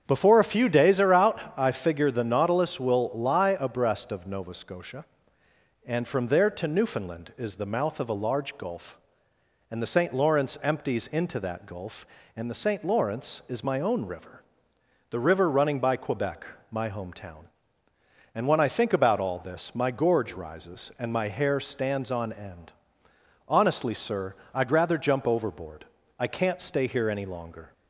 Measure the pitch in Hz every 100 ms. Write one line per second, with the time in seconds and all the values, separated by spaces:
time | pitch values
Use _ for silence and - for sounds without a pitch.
0 | - 135 190 208 196 208 247 151 165 190
1 | 196 180 214 - - - 131 - 165 147
2 | 147 120 117 123 170 175 170 - 127 123
3 | 120 113 123 160 196 196 135 127 120 104
4 | - 101 90 98 87 90 - 90 - 131
5 | - _ _ _ _ _ _ _ - 120
6 | 117 135 120 147 208 202 156 165 226 117
7 | 92 85 87 - 113 95 101 113 151 -
8 | 120 101 110 139 143 - 92 85 - -
9 | _ _ _ _ _ _ _ 113 113 175
10 | 175 131 151 151 131 - 139 156 - 117
11 | - 156 175 117 92 90 - 87 95 -
12 | - - - - 117 117 208 202 180 220
13 | 113 113 - - - 123 139 135 180 240
14 | 98 85 - - _ _ _ _ _ _
15 | _ 120 135 190 180 135 147 139 131 127
16 | - 107 98 80 - - _ 110 110 104
17 | 92 - 87 78 87 _ _ _ _ _
18 | _ _ _ 110 127 156 139 - 233 160
19 | 127 101 95 87 92 90 - 120 123 123
20 | 165 165 113 92 82 80 85 92 - -
21 | 117 117 107 98 143 139 - - 135 139
22 | 123 123 113 104 101 87 85 _ _ _
23 | _ _ _ _ - 160 202 - 123 107
24 | - 101 95 - - 131 123 156 170 165
25 | 151 135 123 117 107 82 80 76 - _
26 | _ _ 123 - 185 175 - 143 131 127
27 | 110 104 98 87 82 82 80 _